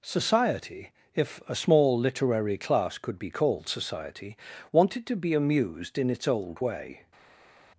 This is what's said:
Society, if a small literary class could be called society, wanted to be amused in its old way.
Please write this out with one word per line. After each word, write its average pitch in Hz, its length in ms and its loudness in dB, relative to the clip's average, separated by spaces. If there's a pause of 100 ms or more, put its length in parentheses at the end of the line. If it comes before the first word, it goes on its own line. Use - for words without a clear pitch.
Society, 185 880 0 (200)
if - 340 -2
a - 60 -6
small 143 420 6
literary 117 600 0
class 104 400 0
could 101 220 -8
be 95 100 -8
called 104 400 0
society, - 720 -8 (340)
wanted 196 340 4
to 247 100 -2
be 165 180 -2
amused 143 640 0
in 127 120 2
its 120 160 -4
old 104 380 -2
way. 76 460 -6 (720)